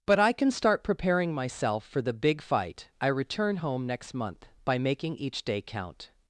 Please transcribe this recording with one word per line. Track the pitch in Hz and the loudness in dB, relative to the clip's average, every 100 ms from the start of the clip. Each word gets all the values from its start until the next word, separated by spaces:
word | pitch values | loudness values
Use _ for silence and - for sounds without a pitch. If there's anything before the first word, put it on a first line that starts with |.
| - | 4
But | 202 | 6
I | 214 | 6
can | 247 277 | 4 2
start | 254 226 208 | 4 2 2
preparing | - 190 185 180 175 | 0 0 2 2 0
myself | 151 127 - 120 107 | -2 -4 -2 0 0
for | - 139 | -2 -2
the | 123 | -2
big | 113 147 156 | 0 0 0
fight | - 120 90 - - _ | 0 -2 -2 -10 -20 _
I | 135 | 0
return | 135 131 - 208 | 0 -4 -2 -2
home | 196 160 127 123 | -2 -2 -4 -4
next | 123 - | -6 -8
month | 131 107 85 - - | -6 -6 -8 -20 -8
by | - 127 | -2 0
making | 131 139 160 143 | 0 -2 -4 -6
each | - - | -6 -6
day | - 104 | -4 -4
count. | - 110 90 - - _ | -4 -8 -8 -12 -20 _